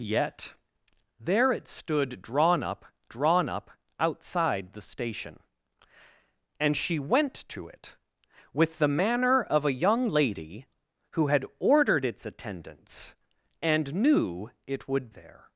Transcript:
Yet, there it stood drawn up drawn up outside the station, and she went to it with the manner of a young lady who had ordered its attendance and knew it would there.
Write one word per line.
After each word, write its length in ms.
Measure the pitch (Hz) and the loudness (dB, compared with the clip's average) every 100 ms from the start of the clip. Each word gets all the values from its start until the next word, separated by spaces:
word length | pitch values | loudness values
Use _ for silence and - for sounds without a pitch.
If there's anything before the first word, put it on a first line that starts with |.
Yet, 520 | 107 107 151 - - - _ _ _ _ _ _ | 0 0 0 -6 -18 -18 _ _ _ _ _ _
there 340 | 113 208 262 | -2 2 2
it 140 | 202 - | 0 -6
stood 560 | - - 151 139 104 | -14 -2 0 0 -6
drawn 400 | - 131 165 170 | -4 2 4 4
up 220 | 90 101 - _ _ | 0 -4 -10 _ _
drawn 400 | 117 147 180 143 | -2 2 2 2
up 220 | 92 - - _ - | -4 -8 -20 _ -2
outside 760 | 160 - - 180 160 101 92 | -2 -2 -4 0 0 0 -4
the 80 | 104 | -14
station, 580 | - - 120 104 80 - _ _ _ _ _ - - _ _ _ _ _ | -14 -6 -6 -6 -10 -16 _ _ _ _ _ -20 -20 _ _ _ _ _
and 180 | 151 147 | 0 0
she 220 | - 160 | -2 -4
went 440 | 139 254 - - - | 2 0 0 -6 -12
to 200 | - 82 | -12 -12
it 280 | - - - _ _ _ - - | -14 -20 -20 _ _ _ -20 -8
with 240 | 139 160 - | 0 0 2
the 100 | 147 | 2
manner 540 | 143 202 240 254 262 | 2 0 0 2 2
of 240 | - 147 143 | 2 2 2
a 80 | |
young 340 | 131 175 233 247 | 2 2 2 2
lady 600 | 151 135 90 78 101 - _ _ _ _ | 2 2 0 -8 -12 -16 _ _ _ _
who 160 | - 147 | -2 2
had 180 | 143 127 _ | 2 0 _
ordered 480 | 185 294 233 160 127 | 4 4 4 2 0
its 180 | - | -4
attendance 920 | 110 - 117 90 80 78 - - - - _ _ _ _ | -12 -8 -8 -8 -10 -16 -14 -12 -12 -16 _ _ _ _
and 320 | 160 156 139 165 | 0 0 0 0
knew 560 | 262 254 101 87 87 _ - | 4 4 2 -4 -10 _ -8
it 200 | 135 - | -8 -2
would 220 | 135 120 | -4 -4
there. 360 | 92 82 - - | -18 -20 -20 -20